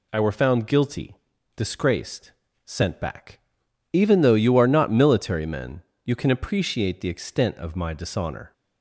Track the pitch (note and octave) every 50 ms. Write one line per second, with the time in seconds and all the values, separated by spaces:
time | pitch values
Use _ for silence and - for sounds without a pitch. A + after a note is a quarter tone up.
0 | _ _ - G#2+ G#2+ G#2+ G2+ - C#3 C3 B2+ A#2+ A2 - C3+ C#3+ C#3+ C#3 - -
1 | - - - _ _ _ _ _ _ _ _ - A2 - - - - C#3 A2+ D#2
2 | - - - - _ - _ _ _ _ _ _ _ - - - A2 F2+ D2 _
3 | - D2 - - _ - - _ _ _ _ _ _ _ _ _ _ _ - F3
4 | G#3 G#3 G#3+ F#3 D#3 B2+ A2+ A2 G#2+ A#2+ B2 B2+ A#2+ B2 C#3 D#3 D3 - A2 A#2
5 | C#3 D3+ B2+ G2+ - - F#2 D#2+ D#2 D#2+ D#2 C2+ B1+ B1 C#2+ E2+ _ _ _ _
6 | _ - A#2+ - - C#3 B2+ B2+ - - G3+ G3+ E3+ - - B2 G2+ F#2 F2+ -
7 | - F2+ F2 - - - _ - B2+ G#2 - - E2+ E2+ D#2+ F2+ E2+ E2 D#2+ C#2+
8 | F2 - - A2 F2+ D#2+ C2+ G#1+ - - _ _ _ _ _ _